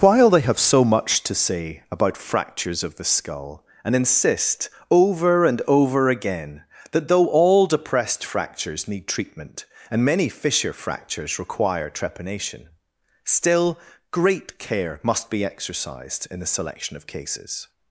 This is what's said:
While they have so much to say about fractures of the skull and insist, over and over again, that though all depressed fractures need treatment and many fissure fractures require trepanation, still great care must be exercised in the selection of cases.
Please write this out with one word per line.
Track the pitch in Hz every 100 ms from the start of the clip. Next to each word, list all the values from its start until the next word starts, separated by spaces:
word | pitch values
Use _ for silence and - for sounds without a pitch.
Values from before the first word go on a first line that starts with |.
While | 196 233 240
they | 180
have | 131 113
so | - 135
much | 120 110 - -
to | -
say | 98 - 87 82 80 _
about | 85 98 -
fractures | - 110 - - 90 87
of | 85
the | -
skull | 85 - - 73 71 76 _ _
and | -
insist, | 127 127 - 165 104 - - - - _
over | 175 196 170 175 175
and | 170 120 -
over | 143 135 135 131
again, | 120 104 87 73 73 _ - -
that | 170 147
though | 180 175
all | 151 175 196 190
depressed | 151 - 131 113 -
fractures | - 101 82 - 90 78 -
need | 101 -
treatment | - 101 - 71 - - - -
and | 113
many | 127 175 143
fissure | - 147 - 90
fractures | - - - - - 76 -
require | 92 - 101 87 73
trepanation, | - - - 90 101 - - - _ _ _ _ _
still | - - 170 170 175 165 - _ _
great | 170 180 185 - _
care | - 107 87 76
must | 113 110 -
be | 107
exercised | 98 - - 90 - 64 65 - -
in | 90
the | 87
selection | - 80 - - 73
of |
cases. | - 80 71 - - - - _ _